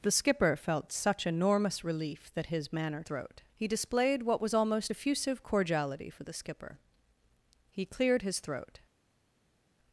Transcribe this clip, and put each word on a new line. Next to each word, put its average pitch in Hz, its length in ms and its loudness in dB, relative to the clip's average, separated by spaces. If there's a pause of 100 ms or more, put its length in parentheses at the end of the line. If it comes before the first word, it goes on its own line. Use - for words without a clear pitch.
The 208 80 4
skipper 190 440 4
felt - 360 -2
such - 360 0
enormous 190 560 2
relief 160 500 -6
that 160 140 -4
his 156 260 -4
manner 160 300 -4
throat. - 400 -8 (100)
He 220 140 -6
displayed 247 560 0
what 226 180 2
was 220 120 0
almost 220 400 2
effusive 269 520 -2
cordiality 156 680 0
for - 140 -16
the 160 100 -12
skipper. - 440 -12 (920)
He 190 160 -4
cleared 254 360 2
his 196 180 -4
throat. - 400 -8 (1120)